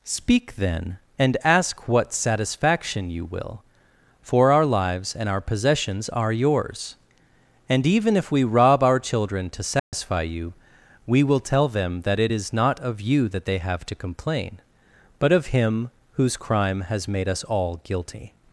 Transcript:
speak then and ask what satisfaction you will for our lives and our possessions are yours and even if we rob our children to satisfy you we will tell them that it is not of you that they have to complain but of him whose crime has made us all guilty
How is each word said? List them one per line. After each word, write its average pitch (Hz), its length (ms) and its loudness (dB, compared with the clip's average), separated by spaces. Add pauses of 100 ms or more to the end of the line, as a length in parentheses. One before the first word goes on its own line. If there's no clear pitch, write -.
speak - 520 0
then 90 420 -4 (220)
and 131 240 2
ask 170 440 2
what 117 260 2
satisfaction 110 960 -2
you 85 140 -6
will - 360 -8 (640)
for 127 280 4
our 151 140 6
lives 95 500 0
and 107 140 -4
our 98 120 -2
possessions 110 680 -2
are 113 220 -2
yours 123 680 -2 (720)
and 131 160 2
even 208 320 4
if - 140 -2
we 139 120 4
rob 127 400 6
our 127 160 4
children 98 520 -2
to - 100 -12
satisfy - 640 -4
you 82 300 -6 (520)
we 127 160 4
will 139 180 4
tell 139 280 2
them 92 340 -2
that 101 180 0
it 113 140 2
is 107 220 -4
not 117 260 0
of 117 220 -6
you 127 260 2
that 95 180 -4
they 95 140 0
have 90 280 -4
to - 80 -10
complain 95 680 -6 (580)
but 147 140 4
of 175 140 2
him 117 420 0 (240)
whose 127 240 0
crime 98 460 0
has 101 260 -6
made 95 180 -2
us 95 160 -2
all 90 400 -4
guilty - 500 -8 (200)